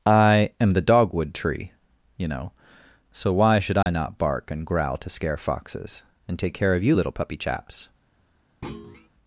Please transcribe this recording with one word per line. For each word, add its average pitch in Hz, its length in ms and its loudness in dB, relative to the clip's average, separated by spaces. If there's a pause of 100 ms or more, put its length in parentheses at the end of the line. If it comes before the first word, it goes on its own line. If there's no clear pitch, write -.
"I 107 440 6 (100)
am 107 120 4
the 92 100 4
dogwood 87 500 2
tree, - 420 -6 (440)
you 90 100 -6
know, 71 260 -8 (600)
so - 180 -4
why 107 280 4
should 92 180 -2
I 95 140 4
not 82 260 -4
bark 71 320 -2
and 78 160 -8
growl 78 320 -2
to - 140 -12
scare 78 260 -4
foxes, - 640 -8 (260)
and 87 120 -8
take 90 160 -4
care 98 180 0
of 90 100 0
you 139 120 2
little 82 200 0
puppy - 240 -8
chaps? - 520 -8 (1400)